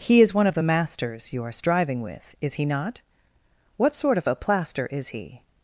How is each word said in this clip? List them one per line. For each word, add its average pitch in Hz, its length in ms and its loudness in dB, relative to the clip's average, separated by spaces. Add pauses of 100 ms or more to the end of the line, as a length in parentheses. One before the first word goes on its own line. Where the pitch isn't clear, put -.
"He 233 180 6
is 214 140 8
one 202 140 4
of 190 100 2
the 160 80 0
masters 160 720 -2
you 123 100 -4
are 117 80 -6
striving 151 520 0
with, - 400 -12
is 143 120 -2
he 147 120 -2
not? 147 340 -4 (800)
What 285 160 2
sort 262 240 2
of 156 100 0
a 131 80 2
plaster 170 520 -2
is 139 240 -6
he?" 107 300 -12 (240)